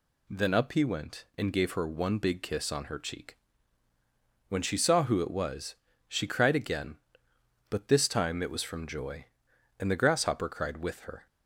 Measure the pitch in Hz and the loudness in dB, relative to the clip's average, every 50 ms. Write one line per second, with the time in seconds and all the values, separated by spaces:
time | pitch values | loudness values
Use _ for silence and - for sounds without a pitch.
0 | _ _ _ _ _ _ 98 92 101 95 92 110 139 - - 160 147 127 92 78 | _ _ _ _ _ _ -2 0 2 4 4 4 2 2 2 2 2 2 0 -4
1 | 76 - - - - _ _ - 104 98 90 95 92 87 - 95 82 78 80 78 | -4 -10 -14 -16 -18 _ _ -2 -2 0 2 2 2 2 0 -2 -2 -2 -2 -2
2 | 90 95 104 107 - 92 87 90 - - - 76 - - 78 73 73 - 78 71 | 0 0 2 2 2 0 0 0 -4 -4 -4 -2 -2 -4 -4 -6 -6 -8 -10 -8
3 | - - - - - - - _ _ _ _ _ _ _ _ _ _ _ _ _ | -8 -10 -10 -10 -14 -20 -20 _ _ _ _ _ _ _ _ _ _ _ _ _
4 | _ _ _ _ _ _ _ _ _ _ 98 92 90 - 104 92 - - 165 175 | _ _ _ _ _ _ _ _ _ _ -4 -2 -2 -2 0 0 4 4 4 4
5 | 151 127 117 90 82 - - 95 92 73 67 71 - - - _ _ _ _ _ | 6 4 2 2 2 0 -2 -2 -2 -2 -4 -8 -10 -12 -14 _ _ _ _ _
6 | _ _ - - - - - - 120 131 - - - - 82 73 71 - 80 _ | _ _ -4 -4 -4 -2 2 4 4 4 4 2 0 -2 -4 -4 -4 -8 -12 _
7 | _ _ _ _ _ _ _ _ _ _ _ _ _ _ 107 101 - - 139 143 | _ _ _ _ _ _ _ _ _ _ _ _ _ _ -4 -4 4 4 4 4
8 | - - - 117 87 82 85 87 90 73 - - - - - 82 82 78 78 73 | 4 2 2 0 0 2 0 -2 -4 -4 -4 -6 -6 -6 -6 -8 -8 -6 -6 -6
9 | 65 69 71 82 - _ _ _ _ _ _ _ _ _ _ _ 95 98 95 85 | -6 -6 -8 -10 -14 _ _ _ _ _ _ _ _ _ _ _ 0 0 2 4
10 | - 139 160 156 - - 76 - 85 82 - - - 73 76 80 82 87 76 - | 4 4 4 4 0 0 0 0 -4 -6 -4 -4 -6 -6 -4 -4 -4 -6 -6 -6
11 | - - 71 - - _ _ _ _ | -14 -14 -16 -16 -20 _ _ _ _